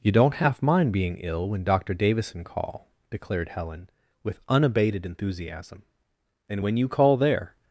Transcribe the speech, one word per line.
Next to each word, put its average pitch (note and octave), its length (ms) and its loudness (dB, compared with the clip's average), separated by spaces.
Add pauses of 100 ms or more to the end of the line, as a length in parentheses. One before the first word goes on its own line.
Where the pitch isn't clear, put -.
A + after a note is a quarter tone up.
"You G#2+ 80 4
don't A#2+ 240 6
half F3+ 260 0
mind D3+ 300 2
being F#2 280 -2
ill E2+ 300 -4
when G2+ 140 -4
Doctor F#2+ 300 2
Davison G#2 500 -2
call," - 460 -8 (220)
declared F#2 400 -6
Helen, E2 400 -10 (340)
with G#2+ 240 -6
unabated A2 580 2
enthusiasm. F2+ 800 -8 (640)
"And G2+ 160 -4
when G#2 160 0
you B2+ 100 0
call C#3 300 4
there! B2+ 400 0 (140)